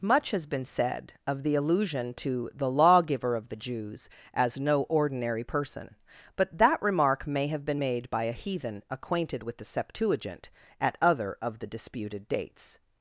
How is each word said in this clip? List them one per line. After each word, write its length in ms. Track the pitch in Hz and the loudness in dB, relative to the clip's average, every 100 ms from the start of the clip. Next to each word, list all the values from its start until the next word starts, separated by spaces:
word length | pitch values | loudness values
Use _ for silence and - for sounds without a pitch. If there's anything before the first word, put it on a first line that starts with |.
Much 280 | 196 269 - | 4 2 2
has 160 | 185 147 | -4 -2
been 180 | 135 | -4
said 480 | 131 - 123 - 131 - - | -2 0 0 -2 -10 -8 -6
of 160 | 139 | -2
the 100 | 147 | 0
allusion 580 | 147 147 180 202 143 120 | 2 2 2 2 -2 -4
to 380 | 120 - 127 117 | -4 -4 -2 -4
"the 160 | 120 131 | -4 -2
Lawgiver 640 | 131 165 180 156 131 123 | 6 8 8 6 -2 0
of 140 | 117 107 | -2 -4
the 60 | |
Jews" 540 | 110 120 117 107 107 - - - | -10 -6 -6 -6 -10 -14 -16 -6
as 260 | - 123 135 | 0 0 0
"no 220 | 143 143 | 2 2
ordinary 600 | 139 160 147 131 120 113 | 4 2 2 0 -2 -2
person," 540 | 120 147 143 - - - _ - - - | -2 -2 -2 -6 -12 -18 _ -20 -14 -2
but 200 | 185 165 | -2 4
that 240 | 226 320 | 4 4
remark 460 | 208 180 143 135 147 | 0 4 4 4 0
may 200 | 143 143 | 0 0
have 180 | 156 143 | -2 -2
been 160 | 143 | -2
made 320 | 135 123 120 | 0 -2 -2
by 140 | 113 | -2
a 80 | 113 | -2
heathen 500 | 117 202 185 120 104 _ | -4 -6 -4 -4 -8 _
acquainted 520 | 135 - 170 165 127 | -12 -2 -2 -2 -4
with 140 | 113 - | -8 -6
the 80 | |
Septuagint, 840 | 107 127 - - 220 143 101 85 - _ - _ | -4 -4 -4 -2 0 0 -2 -10 -16 _ -20 _
at 200 | 135 - | -2 2
other 380 | 175 143 101 - | 2 2 -2 -4
of 200 | 120 113 | -6 -6
the 60 | 104 | -10
disputed 600 | 113 - 120 104 104 101 | -6 -6 -6 -6 -8 -4
dates. 500 | 113 87 - - - _ _ | -4 -4 -4 -4 -4 _ _